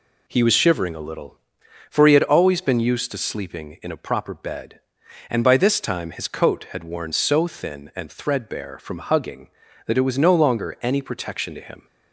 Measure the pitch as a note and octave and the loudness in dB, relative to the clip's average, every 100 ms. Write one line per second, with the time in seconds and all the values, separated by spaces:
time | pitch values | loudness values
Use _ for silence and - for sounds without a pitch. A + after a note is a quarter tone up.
0 | _ _ _ B2+ A#2 - E3+ C#3 F2+ D#2+ | _ _ _ 2 2 4 2 2 -2 -4
1 | D#2 D#2 C#2+ _ _ _ _ - - - | -8 -10 -12 _ _ _ _ -20 -4 6
2 | D3+ C#3+ C#3+ D#3 F#3 F3+ - A#2+ A#2 A#2+ | 8 8 6 4 4 2 0 2 2 0
3 | - G2+ - G#2+ F#2 E2+ D2+ E2 F2 D#2+ | -4 -8 -6 -6 -6 -8 -12 -12 -10 -10
4 | - A2+ G#2 E2+ E2+ C#2+ - - _ _ | -2 -2 -2 -10 -8 -8 -12 -20 _ _
5 | _ - - A#2+ A#2+ C3 G3 - - F2+ | _ -20 -4 2 4 4 4 0 -4 -4
6 | E2 - - - E3 F2+ - F2+ E2 E2+ | -6 -8 -10 0 0 0 -8 -10 -8 -8
7 | E2 D#2 - D3+ E3+ - E2 D2 D2 - | -6 -4 0 0 0 -6 -10 -10 -12 -12
8 | E2 - D3 C#3 A2+ D2+ C#2 C#2 - F2 | -12 -8 -4 -4 -4 -10 -10 -14 -10 -10
9 | - D#3 D#2+ C2+ C2+ _ _ _ - A#2 | 0 0 0 -12 -18 _ _ _ -2 0
10 | C3 B2+ E3 F3 D3 A#2 F2 - A#2+ C#3 | 2 2 4 6 4 2 -4 -4 -2 -2
11 | C3+ A#2 - - - D2 - - _ _ | -4 -8 -8 -8 -10 -10 -14 -18 _ _
12 | _ | _